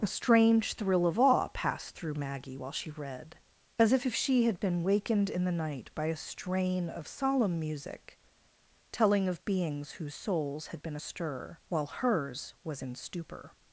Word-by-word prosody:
A - - +3
strange 225 +1 +5
thrill 190 -4 +2
of 170 +6 +1
awe 260 0 +6
passed - - -4
through 160 -3 -4
Maggie 135 -2 -6
while 135 +1 -8
she 155 - -4
read, 150 +1 -10 0.4
as 225 +1 +7
if 265 0 +4
if 255 - 0
she 255 -4 +4
had 220 -7 +1
been 175 -4 0
wakened 205 +2 +2
in 180 0 -1
the 175 -2 0
night 150 -6 -5
by 155 - -3
a 160 0 -1
strain 185 0 -2
of 155 - -9
solemn 255 -11 +1
music, 155 -2 -7 0.7
telling 205 -4 +4
of 180 -2 -3
beings 160 -7 -2
whose 145 -3 -8
souls 155 -6 -3
had - - -10
been 155 -3 -6
astir 150 0 -7
while 155 -4 -1
hers 150 - -2
was 150 -4 -6
in 125 -2 -7
stupor. 170 +4 -10
170 Hz, 175 wpm, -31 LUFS, 150-205 Hz, 0.7 s, as